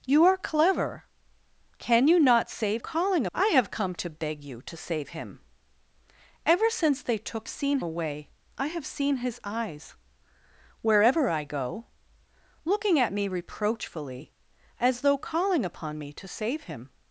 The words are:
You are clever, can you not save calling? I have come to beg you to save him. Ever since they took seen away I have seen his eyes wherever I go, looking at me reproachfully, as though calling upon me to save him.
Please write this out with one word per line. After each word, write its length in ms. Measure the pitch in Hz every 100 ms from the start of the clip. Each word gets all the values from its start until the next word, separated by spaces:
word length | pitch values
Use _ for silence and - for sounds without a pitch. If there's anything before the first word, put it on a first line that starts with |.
You 200 | - 294
are 120 | 349 381
clever, 680 | - 302 339 330 139 127 _ _ _ _ _ _ _ _
can 300 | - 233 277
you 120 | 349
not 300 | 269 240 -
save 340 | - 208 226
calling? 480 | - 320 381 359 220
I 140 | - 415
have 240 | 311 208
come 240 | - 190 175
to 140 | 175
beg 340 | 151 151 151
you 180 | 143 120
to 120 | - 160
save 340 | - 156 139
him. 300 | 165 113 85 _ _ _ _ _ _ _ _ _ _ -
Ever 240 | 359 453
since 320 | - 311 269
they 160 | - 220
took 320 | - 226 -
seen 320 | - 277 285
away 480 | 170 160 160 147 147 _ _ -
I 80 | 285
have 180 | 339
seen 320 | - - 285 269
his 240 | 240 226
eyes 500 | 202 220 220 147 - - _ _ _ _ _ _ - _
wherever 480 | 220 214 220 320 233
I 160 | 160
go, 420 | 147 147 127 190 - _ _ _ _ _ _ _
looking 340 | 311 415 427 311
at 140 | 254
me 160 | 208 202
reproachfully, 1040 | 185 - - 208 226 - 165 143 127 - _ _ _ _ _
as 220 | 254 247
though 160 | 285 277
calling 480 | - 320 392 349
upon 340 | 185 - 156 151
me 140 | 147
to 160 | - 185
save 360 | - 214 294
him. 260 | - 131 127 _ _